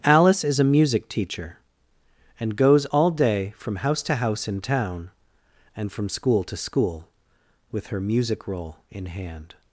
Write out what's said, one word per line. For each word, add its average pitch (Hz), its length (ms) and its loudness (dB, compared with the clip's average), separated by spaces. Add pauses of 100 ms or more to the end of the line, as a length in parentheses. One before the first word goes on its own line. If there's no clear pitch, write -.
Alice 170 400 6
is 143 160 0
a 139 40 4
music 139 460 2
teacher, 87 500 -6 (800)
and 110 160 -4
goes 139 320 6
all 156 260 2
day 107 460 0
from 107 200 -6
house 135 260 -2
to 151 120 -2
house 113 320 -2
in 98 140 -4
town, 95 500 -4 (640)
and 104 160 -6
from 104 180 -6
school 110 360 0
to - 100 -10
school, 85 540 -4 (640)
with 107 160 -6
her 101 100 -6
music 110 480 -2
roll 87 300 -8 (160)
in 92 140 -10
hand. 82 480 -10 (180)